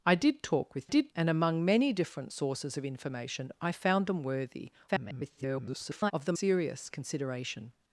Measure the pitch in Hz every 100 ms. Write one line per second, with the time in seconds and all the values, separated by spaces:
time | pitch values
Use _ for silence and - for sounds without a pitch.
0 | - 175 294 277 - 147 - 135 - 294
1 | 294 - 165 160 165 165 175 220 277 190
2 | 160 - 127 - 139 135 143 147 135 131
3 | 139 127 117 - 131 - 170 170 190 196
4 | 196 185 131 135 131 - - _ - 196
5 | 117 123 139 _ 135 135 120 131 - -
6 | 208 160 143 170 196 185 156 139 - -
7 | 135 147 135 127 127 - 113 _ _